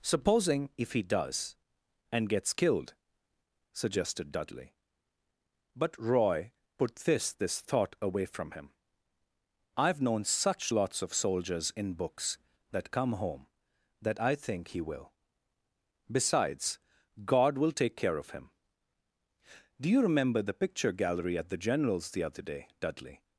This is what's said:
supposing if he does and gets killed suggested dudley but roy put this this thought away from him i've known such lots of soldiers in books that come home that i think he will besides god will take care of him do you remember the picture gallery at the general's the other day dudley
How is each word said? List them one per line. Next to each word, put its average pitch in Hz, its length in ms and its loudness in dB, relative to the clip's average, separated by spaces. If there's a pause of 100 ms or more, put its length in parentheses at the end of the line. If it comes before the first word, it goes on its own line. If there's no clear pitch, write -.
supposing 170 760 2
if 120 160 -4
he 110 100 2
does 87 520 -2 (560)
and 113 180 0
gets 101 240 0
killed 110 420 0 (760)
suggested 90 600 -4
dudley 65 420 -8 (1000)
but 127 220 -2
roy 110 540 2 (260)
put 123 180 0
this - 380 0
this - 280 -2
thought 110 400 0
away 98 240 0
from 80 260 -10
him 71 220 -14 (1040)
i've 147 240 2
known 113 220 2
such - 500 0
lots 101 300 2
of 92 120 -6
soldiers 90 640 -2
in 98 240 -4
books - 380 -6 (340)
that - 200 -4
come 127 220 0
home 85 340 -6 (540)
that 110 200 -2
i 131 140 2
think 92 340 -8
he 87 120 -6
will 76 300 -8 (960)
besides 117 720 0 (460)
god 131 320 6
will 156 160 2
take 120 240 -2
care 87 180 0
of 73 140 -8
him 67 220 -14 (1300)
do 147 100 -2
you 262 120 6
remember 131 400 4
the - 180 -4
picture 131 340 0
gallery 87 440 0
at 80 120 -6
the 90 80 -4
general's 110 540 0
the 87 120 -2
other 78 180 -6
day 71 280 -10 (100)
dudley 69 420 -8 (160)